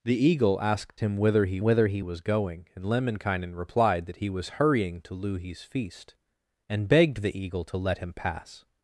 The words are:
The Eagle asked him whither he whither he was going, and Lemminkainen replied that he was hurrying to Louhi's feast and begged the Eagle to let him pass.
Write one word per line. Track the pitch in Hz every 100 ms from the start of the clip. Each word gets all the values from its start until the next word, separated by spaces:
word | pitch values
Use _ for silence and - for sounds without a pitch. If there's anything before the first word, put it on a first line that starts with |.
The | 113
Eagle | 120 143 156 107 95
asked | 107 104 - -
him | 107 101
whither | 107 107
he | 95 92
whither | 110 117 107
he | 101
was | 87 85
going, | - 107 98 85 87
and | - 95
Lemminkainen | 120 127 107 104 92 87 87
replied | 87 117 110 87 85
that | -
he | 101
was | 92 -
hurrying | - 151 131 92 85
to | -
Louhi's | 92 101 95 87 85
feast | - 135 95 - - _ _ _ _ _ _
and | 104 98
begged | 147 170 107
the | 104 98
Eagle | 95 90 85
to | 92
let | 95 90
him | 90
pass. | - 92 82 - - _ _